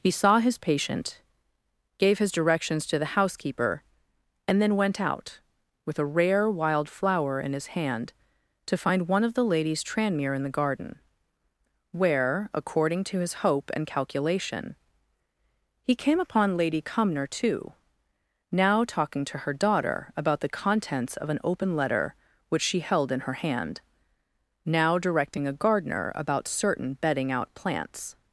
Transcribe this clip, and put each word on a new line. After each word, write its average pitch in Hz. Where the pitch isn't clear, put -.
He 190
saw 202
his 233
patient, -
gave 196
his 202
directions 160
to 156
the 151
housekeeper, 131
and 196
then 208
went 196
out, -
with 156
a 147
rare 190
wild 156
flower 156
in 139
his 139
hand, 131
to 180
find 180
one 190
of 233
the 247
ladies 160
Tranmere 151
in 135
the 139
garden, 143
where, 170
according 160
to 190
his -
hope 143
and 156
calculation, 147
he 247
came 320
upon 202
Lady 165
Cumnor 156
too, -
now 202
talking 147
to -
her 143
daughter 196
about 151
the -
contents 175
of 151
an 151
open 180
letter 123
which 160
she -
held 151
in 127
her 131
hand, 117
now 160
directing 160
a 139
gardener 151
about 147
certain 139
bedding 135
out 123
plants. -